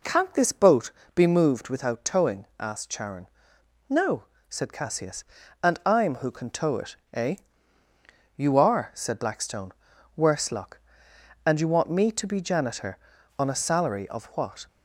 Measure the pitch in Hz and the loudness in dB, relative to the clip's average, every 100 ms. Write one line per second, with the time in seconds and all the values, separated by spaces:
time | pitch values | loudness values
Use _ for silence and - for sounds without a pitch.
0 | - 330 370 - 247 - 196 131 - _ | 0 0 0 0 0 6 8 8 2 _
1 | - - 175 175 156 120 - 131 127 117 | -4 4 4 6 4 2 -4 -4 -4 -4
2 | - 190 151 98 101 - 110 107 - - | -2 0 0 -2 -12 -10 -10 -8 -10 -8
3 | 107 92 90 _ _ _ _ _ _ 285 | -8 -8 -14 _ _ _ _ _ _ 0
4 | 370 131 _ _ _ - 127 - 113 - | 0 -4 _ _ _ -8 -8 -8 -10 -8
5 | 92 - - - - _ 175 165 185 226 | -10 -14 -18 -20 -20 _ 0 2 2 2
6 | 202 123 127 - 120 - 156 110 - - | 2 -2 -6 -8 -12 -4 -2 -2 -6 -16
7 | _ - 120 190 _ _ _ _ _ _ | _ -6 -4 -6 _ _ _ _ _ _
8 | - _ _ - 143 135 180 226 113 - | -20 _ _ -2 2 6 6 4 -4 -8
9 | - 107 113 - - 110 92 - _ _ | -6 -4 -4 -4 -8 -8 -10 -16 _ _
10 | _ - 156 147 - 110 90 - _ _ | _ 0 2 2 -4 -6 -10 -20 _ _
11 | _ - - - - 156 160 165 - 175 | _ -20 -20 -4 0 2 2 0 0 0
12 | 220 220 196 202 175 175 127 - 98 92 | 0 -2 -6 -6 -2 -2 -2 -6 -10 -12
13 | _ _ _ - 135 131 - 170 160 101 | _ _ _ -4 -4 -2 -2 0 0 -4
14 | 98 113 - - 110 - - _ | -6 -10 -8 -6 -6 -8 -20 _